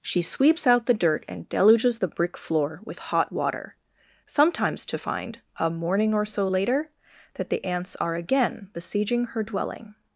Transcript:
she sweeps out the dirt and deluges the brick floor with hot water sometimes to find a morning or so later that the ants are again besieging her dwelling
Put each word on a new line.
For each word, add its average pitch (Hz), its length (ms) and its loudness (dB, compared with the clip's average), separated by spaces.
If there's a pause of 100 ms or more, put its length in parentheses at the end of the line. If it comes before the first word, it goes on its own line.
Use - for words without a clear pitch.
she - 200 -2
sweeps 294 460 2
out 240 180 4
the 262 80 2
dirt 165 340 2
and 170 200 -10
deluges 226 520 4
the 170 100 0
brick 170 280 -4
floor 156 480 -2
with - 140 -10
hot - 340 -2
water 147 440 -4 (500)
sometimes 226 640 2
to 156 100 -4
find 92 440 -6 (180)
a 165 120 0
morning 185 440 0
or 208 100 0
so 202 240 -2
later 208 440 0 (440)
that - 160 -6
the - 140 0
ants 180 320 -4
are 165 180 -2
again 190 580 0
besieging 208 540 -2
her 220 160 -4
dwelling 208 520 -6 (200)